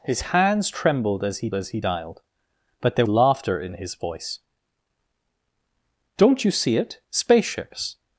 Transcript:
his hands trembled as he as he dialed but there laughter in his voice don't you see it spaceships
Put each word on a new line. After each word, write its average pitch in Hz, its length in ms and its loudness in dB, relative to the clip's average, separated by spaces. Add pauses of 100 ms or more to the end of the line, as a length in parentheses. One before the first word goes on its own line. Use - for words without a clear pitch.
his 127 180 -2
hands 196 480 0
trembled 107 540 0
as 101 160 -4
he 113 140 -4
as 98 160 -6
he 107 100 -4
dialed 85 440 -6 (580)
but - 160 0
there 120 100 4
laughter 110 520 2
in 92 160 -10
his 92 200 -10
voice - 440 -10 (1800)
don't 254 280 4
you 202 60 4
see 117 260 0
it - 240 -4 (100)
spaceships - 840 0 (220)